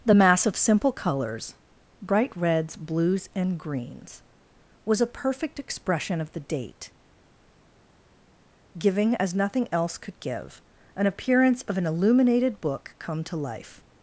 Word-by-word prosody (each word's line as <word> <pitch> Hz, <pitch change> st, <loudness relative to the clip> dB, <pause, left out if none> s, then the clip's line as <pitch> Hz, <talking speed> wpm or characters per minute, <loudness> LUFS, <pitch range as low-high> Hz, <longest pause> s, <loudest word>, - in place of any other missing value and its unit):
The 215 Hz, -4 st, +7 dB
mass 185 Hz, 0 st, +8 dB
of 215 Hz, -, +1 dB
simple 225 Hz, +5 st, +4 dB
colours 115 Hz, -5 st, -4 dB, 0.5 s
bright 205 Hz, +6 st, +1 dB
reds, 165 Hz, -2 st, 0 dB
blues, 165 Hz, +4 st, -1 dB
and 185 Hz, -2 st, -1 dB
greens 140 Hz, -6 st, -9 dB, 0.6 s
was 220 Hz, +1 st, +2 dB
a 240 Hz, 0 st, -1 dB
perfect 280 Hz, +2 st, -3 dB
expression 180 Hz, -, -3 dB
of 155 Hz, -, -8 dB
the 165 Hz, -, -8 dB
date, 140 Hz, -, -8 dB, 1.9 s
giving, 210 Hz, +5 st, +2 dB
as 185 Hz, -2 st, -1 dB
nothing 200 Hz, +5 st, 0 dB
else 170 Hz, 0 st, -1 dB
could -, -, -14 dB
give, -, -, -8 dB, 0.3 s
an 200 Hz, -, +1 dB
appearance 255 Hz, +5 st, +3 dB
of 200 Hz, -, -2 dB
an 185 Hz, -, 0 dB
illuminated 240 Hz, +7 st, +3 dB
book 145 Hz, -4 st, -5 dB
come 160 Hz, -1 st, -6 dB
to 165 Hz, -, -7 dB
life. 145 Hz, -3 st, -9 dB
190 Hz, 135 wpm, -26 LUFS, 165-230 Hz, 1.9 s, mass